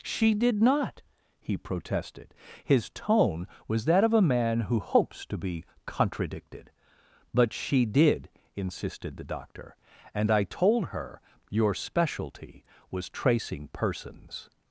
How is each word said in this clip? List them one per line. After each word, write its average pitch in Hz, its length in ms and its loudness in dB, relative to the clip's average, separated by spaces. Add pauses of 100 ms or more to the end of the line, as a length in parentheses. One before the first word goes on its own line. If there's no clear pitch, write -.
"She 220 300 2
did 214 300 2
not!" 254 400 2 (360)
he 101 180 -2
protested. - 760 -6 (300)
His 127 260 2
tone 104 580 0 (200)
was 110 180 -2
that 175 180 4
of 226 120 2
a 220 60 6
man 120 400 2
who 110 180 0
hopes - 480 0
to 101 100 -4
be 87 260 -4 (220)
contradicted. - 880 -4 (640)
"But 120 180 4
she 127 320 0
did," 107 420 2 (280)
insisted 92 600 -6
the 73 100 -10
doctor, - 480 -10 (380)
"and 104 180 0
I 107 120 4
told 202 460 0
her 69 340 -10 (260)
your 107 240 2
specialty - 920 -4 (280)
was 92 180 -6
tracing 95 600 -2
persons. - 840 -8 (200)